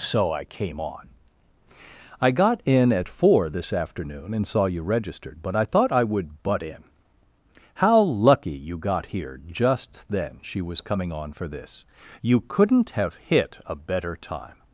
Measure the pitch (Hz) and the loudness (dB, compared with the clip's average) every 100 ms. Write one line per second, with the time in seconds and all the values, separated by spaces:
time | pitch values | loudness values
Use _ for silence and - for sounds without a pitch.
0 | - 117 90 78 73 - 95 78 76 69 | 0 0 0 -2 -8 -8 -8 -6 -8 -10
1 | - - _ _ _ _ _ - - - | -20 -20 _ _ _ _ _ -20 -20 -20
2 | - - 127 127 202 240 - 131 123 98 | -20 0 0 2 2 2 2 4 4 2
3 | 87 - 185 147 80 82 - 92 80 - | -2 2 4 4 2 -4 -4 -4 -4 -8
4 | 73 73 90 110 101 110 95 87 80 117 | -10 -10 -6 -4 0 0 0 -2 -2 -2
5 | 90 - - 76 85 101 110 185 262 127 | -2 -10 -14 -10 -4 -2 0 2 2 2
6 | 113 104 78 76 - 98 80 78 - _ | 2 -2 -4 -8 -4 -4 -4 -14 -20 _
7 | _ _ _ _ _ - _ - 202 226 | _ _ _ _ _ -20 _ 0 4 4
8 | 202 104 117 139 90 69 73 82 98 92 | 4 4 6 6 2 -8 -8 -6 -2 -2
9 | - 98 69 67 78 85 120 131 - - | -4 -8 -8 -12 -14 0 0 0 -4 -20
10 | - 98 78 64 - 98 85 85 - 101 | -6 -4 -4 -8 -8 -6 -4 -8 -4 -2
11 | 90 78 76 - 85 71 - - _ _ | -2 -6 -8 -8 -10 -10 -12 -20 _ _
12 | - - 117 123 - - 208 254 220 - | -20 -6 2 2 2 2 4 4 2 -2
13 | 92 - - 156 - - - 76 78 92 | -2 -4 2 2 2 -10 -10 -10 -4 -4
14 | 87 80 - 76 60 - _ | -4 -10 -8 -10 -10 -20 _